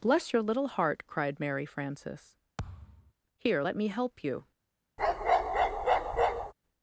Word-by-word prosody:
"Bless 280 +6 +3
your 235 - +5
little 225 +6 +1
heart!" 165 - 0
cried 145 -2 -2
Mary 140 -1 -2
Frances. 145 -2 -9 1.0
"Here, 140 - +2
let 140 - -1
me 210 +1 0
help 245 +4 -3
you!" - - -4
200 Hz, 105 wpm, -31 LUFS, -, 1.0 s, your